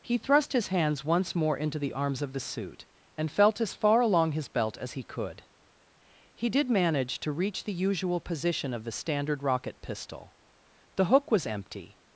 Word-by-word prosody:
He 240 0 +1
thrust 285 +3 +3
his 245 -5 +1
hands 150 -6 +1
once 175 +4 +1
more 155 -2 +2
into 155 0 -3
the 145 -2 -3
arms 140 0 -2
of 135 -2 -5
the 135 - -3
suit, - - -8 0.3
and 155 -1 -3
felt 205 +5 +5
as 225 - -1
far 215 +3 +5
along 170 -9 +4
his 150 -2 -4
belt 110 -2 -1
as 125 - -7
he 130 - -6
could. - - -8 0.9
He 235 - -2
did 270 +1 +2
manage 160 - +2
to 150 - -3
reach 185 +7 -2
the 210 - -3
usual 185 -1 0
position 165 -5 -2
of 115 -2 -6
the 115 - -6
standard 145 +3 -2
rocket 130 -2 -2
pistol. - - -10 0.6
The 190 - +3
hook 275 - +5
was 210 -8 +3
empty. 100 -3 -8
165 Hz, 195 wpm, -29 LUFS, 140-205 Hz, 0.9 s, felt